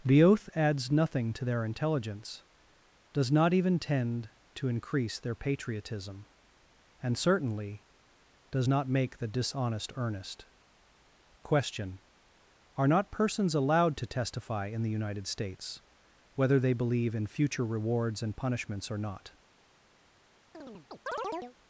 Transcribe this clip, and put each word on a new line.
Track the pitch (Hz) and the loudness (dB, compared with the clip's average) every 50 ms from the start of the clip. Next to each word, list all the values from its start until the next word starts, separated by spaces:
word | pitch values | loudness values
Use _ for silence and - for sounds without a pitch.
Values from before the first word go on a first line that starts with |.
| - | 4
The | 127 135 147 160 | 6 8 10 10
oath | 180 214 208 - - - | 8 8 6 2 -6 -2
adds | 160 156 151 151 139 120 127 | 2 2 2 2 0 0 2
nothing | 147 151 160 156 - 135 117 113 110 | 4 2 2 2 0 -2 -2 -2 -2
to | - 127 | -2 -2
their | 123 120 117 113 | -2 -2 -2 -2
intelligence; | 110 113 - 151 156 160 139 107 110 101 104 - - - - _ _ _ _ _ _ _ _ _ _ _ _ _ _ - | -4 -2 -2 0 0 0 0 -2 -4 -8 -8 -12 -14 -16 -16 _ _ _ _ _ _ _ _ _ _ _ _ _ _ -2
does | 143 135 120 | 0 2 4
not | 147 151 160 175 175 | 6 6 6 6 4
even | 185 180 185 185 | 4 4 4 2
tend | 165 - - 147 131 120 117 117 120 113 - _ _ _ _ _ | 0 0 0 0 0 0 0 -2 -4 -6 -8 _ _ _ _ _
to | - 143 | -4 -2
increase | 127 120 117 - - - 143 120 107 - - | -2 -2 -2 -4 -2 -2 -2 -2 -2 -6 -6
their | - 123 113 | -6 -6 -6
patriotism, | - - 143 139 - - - 113 104 - - 117 101 92 104 95 98 101 _ _ _ _ _ _ _ _ _ _ _ _ _ _ _ - | -4 -2 -4 -4 -4 -4 -6 -6 -8 -6 -8 -10 -8 -8 -10 -14 -14 -16 _ _ _ _ _ _ _ _ _ _ _ _ _ _ _ -2
and | 123 120 | -2 -2
certainly | - - 170 190 190 147 120 107 104 104 101 104 - _ _ _ _ _ _ _ _ _ _ _ _ _ _ | 2 4 2 2 2 2 -2 -4 -4 -6 -8 -10 -12 _ _ _ _ _ _ _ _ _ _ _ _ _ _
does | - 135 123 | -2 0 2
not | 127 139 139 139 | 2 2 2 0
make | 131 127 135 131 123 - | 0 0 0 0 0 -4
the | - 120 | -8 -8
dishonest | 110 104 123 120 - - 139 127 120 110 104 - - - | -4 -2 -2 -4 -2 -2 -2 -2 -2 -2 -4 -6 -8 -6
earnest. | 131 123 117 107 95 92 - - - - _ _ _ _ _ _ _ _ _ _ _ _ _ _ _ _ _ _ _ _ | -4 -4 -4 -4 -6 -8 -12 -14 -16 -18 _ _ _ _ _ _ _ _ _ _ _ _ _ _ _ _ _ _ _ _
Question. | - 156 147 131 - - - 104 92 95 - _ _ _ _ _ _ _ _ _ _ _ _ _ _ _ | 0 0 0 0 -2 -8 -8 -8 -8 -10 -12 _ _ _ _ _ _ _ _ _ _ _ _ _ _ _
Are | - 135 | 2 4
not | 139 156 190 202 _ | 4 4 4 2 _
persons | - - 214 214 - - 202 175 147 | -2 0 0 0 2 0 0 2 2
allowed | 151 135 139 156 170 170 170 147 | 2 2 4 4 4 4 2 2
to | - 123 | -2 -8
testify | - - 131 117 - - 117 - - 113 104 98 | -4 -4 -4 -4 -2 -6 -10 -6 -4 -4 -4 -4
in | 101 113 113 113 | -4 -4 -2 -2
the | 110 | 0
United | 110 107 110 104 101 104 98 | 0 -2 -2 -4 -6 -6 -8
States | - - - 113 95 92 - - - - - _ _ _ _ _ _ _ _ _ _ _ | -8 -6 -6 -6 -6 -6 -10 -12 -14 -14 -14 _ _ _ _ _ _ _ _ _ _ _
whether | - 135 127 139 135 | 0 4 6 6 4
they | 123 131 | 6 4
believe | 123 117 123 120 123 120 117 117 110 | 2 2 0 0 2 2 0 0 0
in | 113 107 | -2 -4
future | 104 - - 147 143 - - 123 | -4 0 0 0 0 0 -2 -2
rewards | 110 113 110 107 113 120 117 117 117 107 - | -2 -2 -2 0 0 0 0 0 -2 -2 -2
and | 117 107 101 | -4 -4 -4
punishments | - - 127 123 117 - - 104 98 - - | -2 -2 -2 -2 -2 -4 -6 -6 -8 -6 -6
or | 110 | -6
not? | 104 107 104 95 - - - - _ _ _ _ _ _ _ _ _ _ _ _ _ _ _ _ _ _ _ _ _ _ _ _ 330 294 247 214 175 139 _ - - _ 554 - 440 466 392 302 339 247 247 247 _ _ | -4 -4 -6 -8 -10 -16 -20 -20 _ _ _ _ _ _ _ _ _ _ _ _ _ _ _ _ _ _ _ _ _ _ _ _ -18 -16 -16 -18 -18 -18 _ -20 -12 _ -8 -6 -6 -6 -6 -6 -8 -10 -12 -16 _ _